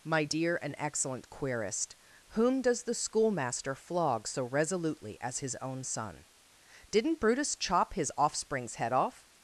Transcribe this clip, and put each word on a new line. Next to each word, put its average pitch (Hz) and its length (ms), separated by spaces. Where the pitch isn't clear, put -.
My 160 220
dear 165 380
and 143 160
excellent 135 520
querist, 120 680
whom 254 320
does 247 220
the 240 100
schoolmaster 160 840
flog 147 520
so 135 160
resolutely 156 760
as 123 200
his 131 160
own 131 280
son? 98 420
Didn't 285 300
Brutus 240 360
chop 190 380
his 151 240
offspring's 139 580
head 123 180
off? 180 360